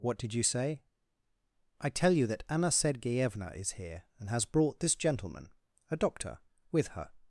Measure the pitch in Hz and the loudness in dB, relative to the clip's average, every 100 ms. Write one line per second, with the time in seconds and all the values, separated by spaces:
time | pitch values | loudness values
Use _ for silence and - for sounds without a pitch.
0 | 120 113 113 117 113 123 139 151 _ _ | -2 -4 -2 0 0 0 -4 -6 _ _
1 | _ _ _ _ _ _ _ _ 143 - | _ _ _ _ _ _ _ _ -4 4
2 | 180 170 117 107 - 156 175 - 151 131 | 4 6 4 0 -2 0 2 2 2 0
3 | 120 123 127 101 87 - 95 - 87 82 | -2 0 0 -2 -10 -6 -6 -6 -10 -12
4 | _ _ 101 120 - 156 151 - 165 - | _ _ -4 -2 2 4 2 2 -2 2
5 | 165 127 92 71 76 _ _ _ _ 160 | 0 0 -6 -10 -16 _ _ _ _ 0
6 | 208 - - - _ _ _ 165 - - | 0 0 -10 -10 _ _ _ 0 0 -6
7 | 76 - - | -12 -14 -20